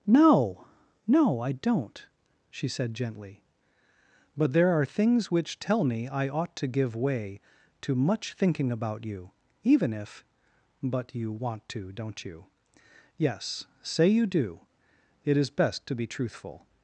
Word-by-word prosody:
"No, 300 +8 +7 0.4
no, 240 - +5
I 130 +3 -2
don't," 140 - -2 0.5
she - - -5
said 125 -2 -4
gently; 105 -4 -8 0.9
"but 155 -2 +1
there 170 +5 +6
are 160 -5 +3
things 210 - +2
which 170 -2 -1
tell 210 +1 +1
me 120 -3 -1
I 135 0 -2
ought 155 +5 -4
to - - -4
give 130 -3 -1
way 115 -6 -3 0.4
to 140 - -1
much 145 - 0
thinking 150 -9 +1
about 110 -1 -5
you, 95 -4 -9 0.3
even 255 - +5
if" 105 -1 -11 0.6
"But 130 -1 -4
you 115 -3 -5
want 110 -1 -7
to, 95 -4 -9
don't 110 +1 -10
you? 85 -4 -14 0.7
Yes, - - -2
say 165 +2 +3
you 225 +3 +5
do; 135 - -2 0.6
it 145 -1 +3
is 145 -3 +2
best 180 -3 0
to 140 - -3
be 120 -1 -3
truthful. 120 -1 -8
130 Hz, 150 wpm, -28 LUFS, 115-170 Hz, 0.9 s, No